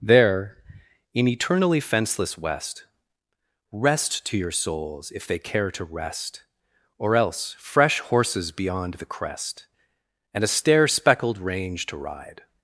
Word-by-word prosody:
There, 100 -4 +5 0.6
in 120 +1 +3
eternally 170 +7 +2
fenceless 110 -4 -1
West, - - -6 0.9
Rest 145 +8 +1
to 110 - -2
your 90 -3 -3
souls, 80 -2 -4
if - - -11
they - - -2
care 100 -3 -2
to 95 - -8
rest, 80 -1 -8 0.5
Or 110 +2 +1
else 115 -2 0
fresh 145 +1 +4
horses 120 -8 0
beyond 90 +1 -5
the 85 -1 -13
crest - - -8 0.7
And 100 - -1
a - - +3
stair 155 +7 +5
speckled 115 -5 +4
range 95 -1 -5
to - - -6
ride. - - -12
105 Hz, 135 wpm, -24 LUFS, 90-120 Hz, 0.9 s, There